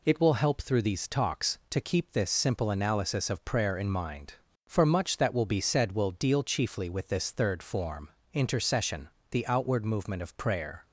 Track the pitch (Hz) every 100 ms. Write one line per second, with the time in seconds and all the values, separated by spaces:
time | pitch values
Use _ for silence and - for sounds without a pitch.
0 | - 151 165 117 147 143 - 127 107 95
1 | - 143 101 78 - - _ 151 - 175
2 | - 123 95 - 139 117 107 98 104 107
3 | 90 104 - 95 - 123 104 92 98 95
4 | 82 71 73 - _ _ _ - 156 170
5 | 185 - 131 123 104 101 - 139 113 98
6 | 98 87 135 143 139 - 120 - 90 92
7 | - 95 - - 110 90 - 104 85 73
8 | 73 _ _ 139 131 123 - 123 - 80
9 | 76 _ _ 123 117 123 131 127 107 110
10 | 101 92 85 - 120 92 76 78 -